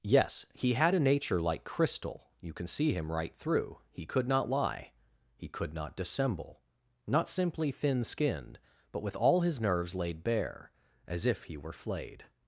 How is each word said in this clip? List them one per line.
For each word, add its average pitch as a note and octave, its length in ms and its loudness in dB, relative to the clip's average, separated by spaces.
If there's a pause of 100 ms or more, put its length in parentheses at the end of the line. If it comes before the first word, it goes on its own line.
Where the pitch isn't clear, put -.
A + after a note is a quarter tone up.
Yes, - 500 4
he B2 200 2
had D#3+ 220 4
a F#3+ 60 2
nature C3+ 420 4
like E2 240 0
crystal, - 720 -2
you E2 140 -8
can F2 140 -6
see D3 260 0
him D#2+ 180 -2
right E2 240 -2
through; - 440 -2 (120)
he - 140 -8
could B2 220 0
not C3 220 2
lie, A#2+ 440 -2 (440)
he D#2 120 -8
could D2+ 240 -4
not D2+ 240 -6
dissemble; F2+ 640 -2 (440)
not C#3 220 2
simply E3 440 -2
thin C3 320 0
skinned, D2+ 560 -2 (320)
but E2+ 120 -4
with G2+ 120 -2
all D3+ 260 6
his E3 180 0
nerves F2+ 360 2
laid E2+ 280 -2
bare, G#2 480 -2 (360)
as E2+ 180 -2
if A#2 200 2
he D#2 120 -8
were D2 160 -8
flayed. D#2+ 520 -6 (220)